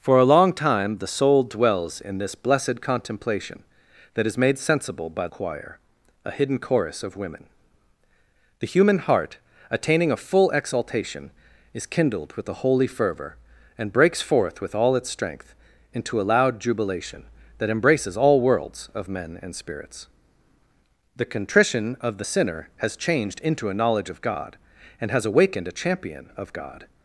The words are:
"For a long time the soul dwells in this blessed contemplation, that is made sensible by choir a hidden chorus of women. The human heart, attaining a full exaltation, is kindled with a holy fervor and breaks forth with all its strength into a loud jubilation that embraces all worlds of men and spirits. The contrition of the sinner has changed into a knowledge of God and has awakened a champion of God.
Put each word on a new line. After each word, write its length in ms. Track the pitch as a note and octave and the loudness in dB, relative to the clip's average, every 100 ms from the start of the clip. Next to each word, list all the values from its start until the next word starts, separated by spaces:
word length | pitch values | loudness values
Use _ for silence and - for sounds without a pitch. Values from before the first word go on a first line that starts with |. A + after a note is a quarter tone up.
"For 160 | - C3 | 6 6
a 80 | |
long 280 | B2+ D#3 F#3 | 8 8 6
time 440 | E3+ D3 G#2+ G2+ G#2 | 2 0 0 0 -4
the 160 | F#2+ | -6
soul 300 | - C#3 C#3 | 0 4 4
dwells 580 | A#2+ G#2+ A#2 F#2+ E2+ - | 2 2 2 2 -4 -10
in 160 | - G2 | -8 -6
this 160 | G2+ | -6
blessed 480 | - A#2+ C3+ - A#2+ | -6 0 0 0 -4
contemplation, 800 | - B2 - G#2+ - G2+ - E2 _ _ _ _ - | -4 -4 -4 -6 -4 -4 -6 -16 _ _ _ _ -8
that 120 | - A2 | -2 -2
is 100 | A2+ | 2
made 200 | C3 C#3 | 2 2
sensible 520 | - D3+ - F2+ D#2+ | 0 0 -2 -8 -8
by 180 | E2 F2 | -6 -8
choir 520 | - F#2+ D2+ - - _ _ _ _ | -6 -8 -8 -12 -20 _ _ _ _
a 60 | - | -12
hidden 280 | - C3+ C3 | -2 -2 -2
chorus 420 | - B2+ D#2+ - | 0 0 0 -6
of 140 | G2+ | -10
women. 300 | G2 F#2+ D#2 - _ _ _ _ _ _ _ _ _ _ _ | -8 -10 -10 -20 _ _ _ _ _ _ _ _ _ _ _
The 80 | - | 0
human 320 | F3+ G3+ G3 | 4 4 4
heart, 380 | - A2+ D2+ - _ _ - | 2 0 0 -14 _ _ -6
attaining 400 | A#2 - D#3+ E3+ | -4 2 2 2
a 60 | A2+ | -2
full 340 | - F#3+ F#3+ | 2 2 4
exaltation, 800 | D3 - B2 - A#2 E2 C#2+ C#2+ _ _ _ _ | 0 -2 -4 -2 -6 -6 -12 -14 _ _ _ _
is 140 | A#2 - | -14 -4
kindled 460 | - D#3 G2+ D2+ | 2 2 0 -8
with 160 | - G#2 | -10 -8
a 160 | - | -2
holy 220 | C3 C3 C3 | 2 2 2
fervor 500 | - G#2 D#2+ C#2+ - _ - _ - | 0 -2 -2 -12 -14 _ -20 _ -8
and 160 | G#2+ | -2
breaks 280 | A2+ E3 - | 4 4 4
forth 400 | - C#3+ F2 - | 2 2 2 -4
with 140 | G2 | -6
all 220 | G#2+ B2 B2+ | 0 2 2
its 120 | - | -4
strength 460 | - F#2+ D2 - _ _ _ _ | -6 -6 -8 -18 _ _ _ _
into 260 | A#2+ - A2+ | -8 -4 -2
a 80 | G2 | 2
loud 320 | A#2 C3 A2+ | 4 4 0
jubilation 680 | A#2+ A2 G2+ F2+ - - - - - - | -2 -2 -2 -4 -8 -16 -20 -20 -20 -6
that 100 | G#2+ | -2
embraces 480 | A2 B2+ D#3 G2+ F#2 | 2 4 4 0 4
all 240 | C#3 C#3 | 6 6
worlds 480 | B2 G#2+ C#2 - - | 4 2 0 -14 -12
of 140 | A2 G2 | -10 -6
men 320 | F#2+ E2 F2 | -8 -8 -12
and 140 | F#2 | -12
spirits. 540 | E2+ - D2 - - - _ _ _ _ _ _ _ _ _ _ | -12 -10 -12 -12 -18 -20 _ _ _ _ _ _ _ _ _ _
The 160 | - A#2+ | -8 -6
contrition 640 | A2 G2 G3+ G#3 A#2+ G#2+ C3 | -4 2 4 4 0 -4 -4
of 160 | A#2+ G2+ | -6 -6
the 80 | |
sinner 480 | - G3 B2 D#2+ - _ | -4 0 0 -4 -12 _
has 180 | A2+ - | -6 -4
changed 440 | - D#3+ G2+ - | -2 -2 -2 -4
into 280 | D#3+ D#3+ G#2+ | -4 -2 -4
a 60 | |
knowledge 360 | G2 A#2 A2 F#2+ | 0 0 0 -4
of 120 | E2+ | -6
God 340 | A#2+ E2+ - - _ _ - _ | -6 -6 -10 -16 _ _ -20 _
and 100 | G#2+ | -2
has 160 | B2 G#2+ | -2 2
awakened 400 | A#2+ F#3+ G#2 F2 | 4 4 0 -8
a 120 | - | -6
champion 520 | E3+ F3+ F2 D2 B1+ - | -4 -4 -6 -14 -16 -14
of 160 | G2 | -12
God. 340 | F2 C#2 - - _ | -10 -12 -16 -20 _